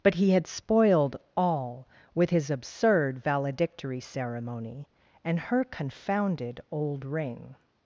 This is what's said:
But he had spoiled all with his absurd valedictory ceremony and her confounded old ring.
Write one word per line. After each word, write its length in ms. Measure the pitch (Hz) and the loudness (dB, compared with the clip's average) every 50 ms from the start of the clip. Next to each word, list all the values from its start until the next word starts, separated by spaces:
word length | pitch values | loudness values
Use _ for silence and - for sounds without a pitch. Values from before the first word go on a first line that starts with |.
| _ | _
But 120 | 202 175 | 4 4
he 160 | 170 196 190 | 4 4 4
had 160 | 185 185 170 | 4 4 2
spoiled 680 | - - - _ - 220 226 220 214 185 160 143 135 - - _ _ _ | -2 -12 -16 _ 2 4 4 6 6 6 6 4 2 -2 -8 _ _ _
all 500 | 185 180 180 165 143 131 120 120 131 131 _ _ - - _ _ | 0 0 0 0 -2 -4 -8 -10 -12 -16 _ _ -20 -20 _ _
with 160 | 165 175 165 | 0 2 4
his 180 | 175 170 147 139 | 4 0 2 0
absurd 680 | 147 127 - - - - - 226 208 170 147 135 131 127 | -4 -4 -6 -14 -4 2 4 4 6 4 2 0 -2 -2
valedictory 800 | - 151 143 139 139 139 135 127 170 - _ - - 135 131 127 | -2 0 0 0 0 -2 0 0 -2 -2 _ -10 -8 -6 -6 -8
ceremony 880 | - - - 139 127 120 117 120 117 120 120 117 113 113 117 139 139 _ _ _ _ _ _ _ _ | -8 -8 -6 -6 -4 -4 -4 -6 -6 -6 -8 -8 -8 -10 -12 -14 -16 _ _ _ _ _ _ _ _
and 160 | 165 165 165 | -2 -2 -2
her 240 | - - 240 254 262 | -2 0 0 0 0
confounded 960 | 254 - - 156 135 - - - - 196 208 208 196 175 139 123 120 123 - - _ | _ -6 -6 -6 -6 -6 -8 -4 -2 0 0 0 0 -2 -2 -4 -8 -8 -12 -12 _
old 340 | 165 151 151 147 143 135 135 | -4 -2 -2 -2 -4 -4 -6
ring. 500 | 135 143 160 151 131 117 - - 123 135 _ _ _ _ _ _ | -6 -4 -4 -4 -4 -6 -10 -14 -16 -18 _ _ _ _ _ _